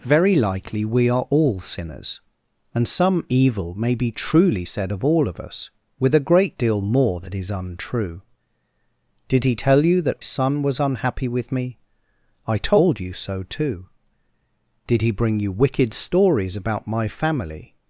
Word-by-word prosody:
"Very 165 Hz, +9 st, +4 dB
likely 105 Hz, -, -1 dB
we 120 Hz, +3 st, +2 dB
are 125 Hz, +1 st, 0 dB
all 140 Hz, -, +2 dB
sinners, 85 Hz, -3 st, -5 dB, 0.5 s
and 120 Hz, 0 st, +1 dB
some 180 Hz, -2 st, +2 dB
evil 120 Hz, -9 st, +1 dB
may 115 Hz, +4 st, -1 dB
be 120 Hz, -1 st, -2 dB
truly 155 Hz, -, +2 dB
said 95 Hz, +2 st, 0 dB
of 100 Hz, +2 st, -6 dB
all 155 Hz, 0 st, +3 dB
of 90 Hz, -, -9 dB
us, -, -, -6 dB, 0.3 s
with 130 Hz, +3 st, +1 dB
a 150 Hz, -3 st, +4 dB
great 180 Hz, +3 st, +3 dB
deal 110 Hz, -4 st, 0 dB
more 110 Hz, -2 st, +1 dB
that 95 Hz, +2 st, -13 dB
is 95 Hz, 0 st, -3 dB
untrue. 90 Hz, 0 st, -6 dB, 1.1 s
Did 130 Hz, -1 st, +2 dB
he 130 Hz, -2 st, +3 dB
tell 135 Hz, +6 st, +4 dB
you 175 Hz, +2 st, +4 dB
that 150 Hz, -, -3 dB
son 135 Hz, +2 st, 0 dB
was 140 Hz, -2 st, 0 dB
unhappy 130 Hz, -2 st, -2 dB
with 120 Hz, +1 st, -4 dB
me? 125 Hz, -3 st, -4 dB, 0.7 s
I 110 Hz, -2 st, 0 dB
told 180 Hz, -, +3 dB
you 90 Hz, 0 st, -8 dB
so 95 Hz, 0 st, -3 dB
too. 100 Hz, -, -5 dB, 1.0 s
Did 115 Hz, -2 st, +1 dB
he 115 Hz, +1 st, +2 dB
bring 110 Hz, 0 st, -1 dB
you 100 Hz, -1 st, -2 dB
wicked 130 Hz, +2 st, +1 dB
stories 155 Hz, -, +3 dB
about 105 Hz, +1 st, -5 dB
my 110 Hz, 0 st, -2 dB
family? 120 Hz, -, -5 dB
120 Hz, 165 wpm, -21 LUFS, 100-140 Hz, 1.1 s, Very